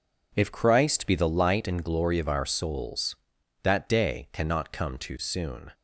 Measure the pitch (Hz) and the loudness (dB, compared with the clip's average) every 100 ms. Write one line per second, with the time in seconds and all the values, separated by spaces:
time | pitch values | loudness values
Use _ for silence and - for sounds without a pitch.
0 | _ _ _ - 101 - 117 117 151 - | _ _ _ -2 -2 2 6 6 4 0
1 | - 87 82 82 90 101 92 87 82 82 | 0 2 4 4 2 2 0 -4 0 0
2 | 85 85 76 71 67 - 82 69 58 - | 2 0 0 -2 -2 -4 -4 -4 -6 -6
3 | - - _ _ _ _ 95 98 - 113 | -8 -8 _ _ _ _ 0 0 0 0
4 | 95 62 67 - 78 82 - - 78 65 | 0 -4 -10 -4 -2 -2 -4 -6 -6 -6
5 | - 65 - 95 80 60 - - | -10 -10 -6 -4 -6 -8 -14 -20